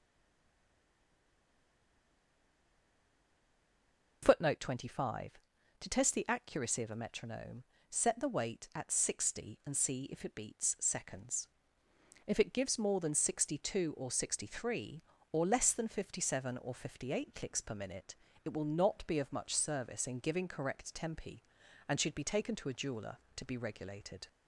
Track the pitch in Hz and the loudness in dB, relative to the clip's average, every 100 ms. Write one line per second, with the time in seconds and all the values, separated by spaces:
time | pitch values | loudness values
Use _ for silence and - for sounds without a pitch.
0 | _ _ _ _ _ _ _ _ _ _ | _ _ _ _ _ _ _ _ _ _
1 | _ _ _ _ _ _ _ _ _ _ | _ _ _ _ _ _ _ _ _ _
2 | _ _ _ _ _ _ _ _ _ _ | _ _ _ _ _ _ _ _ _ _
3 | _ _ _ _ _ _ _ _ _ _ | _ _ _ _ _ _ _ _ _ _
4 | _ _ - - 156 - - 127 123 - | _ _ 8 8 6 2 -2 -4 -4 -2
5 | 131 104 98 - _ _ _ _ - 254 | -2 -2 -6 -12 _ _ _ _ 0 4
6 | 269 233 - 240 - 165 117 - 107 107 | 4 4 0 -2 -2 -4 0 0 -2 -4
7 | 113 - 117 110 110 113 - _ _ - | -6 -6 -8 -8 -8 -12 -14 _ _ 2
8 | 233 240 285 180 117 - - 160 - - | 2 2 0 0 0 -4 -10 -8 0 2
9 | - - - - - 113 - 139 - 131 | 2 2 -2 -2 -10 -10 -4 0 0 0
10 | 139 156 - - 107 - - - - 120 | -4 -6 -8 -8 -12 -2 -2 0 0 -2
11 | - 92 110 - - _ _ _ _ _ | -6 -12 -6 -6 -6 _ _ _ _ _
12 | - - - 208 185 - 269 - 208 196 | -20 -12 2 6 6 4 0 2 2 2
13 | 165 147 - - - 147 - 196 165 - | 2 2 2 2 0 0 0 2 2 0
14 | 127 - - - 104 - 240 202 110 151 | -2 -2 0 -4 -4 -4 -2 -2 -4 -10
15 | - - _ 160 175 247 - - 226 - | -16 -20 _ 2 4 6 4 4 -2 -2
16 | 185 - - 135 131 123 - 123 127 - | -4 -2 0 0 0 -4 -6 -8 -10 -8
17 | 123 185 - - - - - 107 98 92 | -2 -2 -4 -8 -4 -4 -4 -6 -4 -8
18 | - - - - - 156 151 160 196 - | -12 -18 -20 -8 -4 0 2 4 4 4
19 | - 156 135 127 - - - 147 117 120 | -2 0 0 -4 -2 0 0 -2 -4 -4
20 | - 123 156 165 180 - 135 - - - | -4 0 0 0 -2 -2 -4 -4 -10 -6
21 | 160 160 - - _ _ - - - 143 | -4 -4 -10 -14 _ _ -20 -16 -2 2
22 | 165 147 143 208 208 220 139 127 139 113 | 2 0 0 0 0 -4 -4 -2 -2 -2
23 | 107 113 _ - 139 123 113 - 92 101 | -6 -10 _ -12 -6 -4 -4 -6 -10 -10
24 | - 95 - _ | -12 -12 -14 _